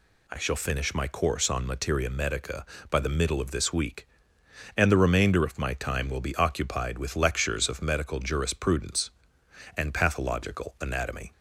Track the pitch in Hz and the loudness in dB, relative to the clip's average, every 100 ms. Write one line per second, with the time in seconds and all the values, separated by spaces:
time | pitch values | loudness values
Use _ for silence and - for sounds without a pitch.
0 | _ _ _ - - 78 - 71 69 - | _ _ _ -8 -4 -2 -2 -2 -2 -2
1 | 69 - 82 - - 65 64 65 - 71 | -4 0 0 0 0 -2 -2 -4 -2 0
2 | 64 65 71 71 - - - - - - | 0 -2 -2 -4 -6 -10 -12 -18 0 0
3 | 71 76 82 71 67 69 - 85 67 - | 2 2 2 2 -2 -2 0 0 -2 -6
4 | - _ _ _ _ - - - 104 98 | -20 _ _ _ _ -20 -8 4 6 8
5 | 92 92 101 92 76 - 67 65 - 65 | 8 8 6 6 2 -2 -4 -4 -4 -2
6 | 65 65 65 - 82 - 67 64 62 60 | -2 -4 -4 0 0 0 -4 -2 -4 -4
7 | 65 78 82 - - 55 - 62 78 76 | -4 2 2 2 -2 0 -2 -2 -2 -2
8 | 71 67 65 73 65 - - 80 50 - | -2 -4 -2 -2 -2 0 2 2 0 -6
9 | - _ _ _ _ - - - 76 - | -6 _ _ _ _ -20 -10 -6 -4 2
10 | 85 73 64 60 - - - _ 67 64 | 0 2 -2 -4 -6 -8 -10 _ -6 -4
11 | 62 50 - _ | -4 -8 -14 _